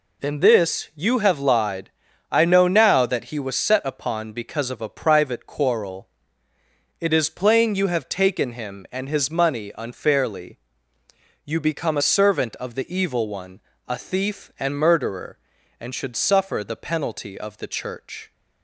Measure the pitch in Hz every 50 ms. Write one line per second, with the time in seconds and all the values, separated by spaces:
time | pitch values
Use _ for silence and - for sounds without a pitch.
0 | _ _ _ _ - 143 147 143 160 208 240 196 170 - - - - - _ 143
1 | 156 220 254 226 196 202 165 139 139 139 123 117 107 104 95 95 95 _ _ _
2 | _ _ _ _ _ _ 135 147 170 170 180 180 180 180 185 214 226 208 165 135
3 | 127 120 127 117 110 - 156 147 131 131 127 - - - 220 208 - 139 - -
4 | - 127 113 107 110 110 107 120 117 - - 156 135 120 127 107 113 104 _ -
5 | - 160 156 151 156 131 127 - _ - - - 143 131 120 110 104 95 95 95
6 | - _ _ _ _ _ _ _ _ _ _ _ _ _ _ _ _ _ _ _
7 | 165 165 156 160 147 - _ - 190 208 226 226 233 226 208 190 196 180 175 160
8 | - _ - - 190 190 185 - 143 123 117 123 113 101 98 101 95 - - 131
9 | 131 135 151 147 135 - 160 170 175 165 135 117 104 101 - - 113 120 117 -
10 | - 156 143 139 131 117 101 92 90 - - _ _ _ _ _ _ _ _ _
11 | _ _ _ _ _ _ _ _ _ 143 156 160 135 156 147 - 165 165 151 147
12 | 135 - - - 196 202 180 147 127 113 - - 127 123 117 127 131 - 175 190
13 | 190 151 127 123 110 104 104 95 92 95 92 95 _ _ _ _ _ - 123 123
14 | - - 190 190 196 208 202 - - - _ _ 131 139 143 143 151 170 170 151
15 | 131 110 95 92 95 95 95 _ _ _ _ _ _ _ _ _ 117 123 127 -
16 | - 131 117 - - - 196 190 190 - 139 107 104 110 113 _ - - 165 160
17 | 151 120 107 - - 107 95 98 104 107 - _ - - - - - 107 92 -
18 | _ - - - - _ _ _ _ _ _ _